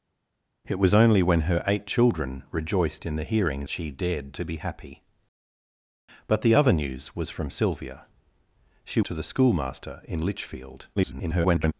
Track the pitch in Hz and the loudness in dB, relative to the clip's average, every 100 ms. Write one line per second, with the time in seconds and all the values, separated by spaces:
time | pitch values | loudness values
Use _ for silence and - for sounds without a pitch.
0 | _ _ _ _ _ _ - 98 95 104 | _ _ _ _ _ _ -8 2 4 6
1 | 117 104 87 85 78 85 98 104 - - | 6 6 4 4 4 0 2 -2 0 2
2 | 123 80 65 65 - 82 80 98 82 - | 2 2 -6 -6 -6 -6 -2 0 0 -2
3 | 85 78 76 110 85 69 71 - 80 67 | -4 -4 0 0 0 -2 -6 -6 -8 -4
4 | 90 80 69 - 82 82 92 - 71 69 | -4 -4 -6 -10 -8 -6 -6 -8 -16 -20
5 | _ _ _ _ _ _ _ _ _ _ | _ _ _ _ _ _ _ _ _ _
6 | _ - - 107 117 117 135 85 69 65 | _ -20 -2 2 4 4 4 2 0 -6
7 | - 95 80 - 73 - 104 78 65 65 | -8 -6 -6 -4 -6 0 -2 -2 -10 -14
8 | - _ _ _ _ _ _ _ - - | -20 _ _ _ _ _ _ _ -4 -2
9 | 104 80 - - 127 87 67 - - 69 | 0 -2 -4 2 2 2 -2 -8 -12 -14
10 | - 85 85 - - 65 65 67 - 101 | -6 -4 -2 -4 -10 -12 -14 -18 -6 -2
11 | 92 64 85 82 87 85 80 | -2 -2 -2 0 2 2 0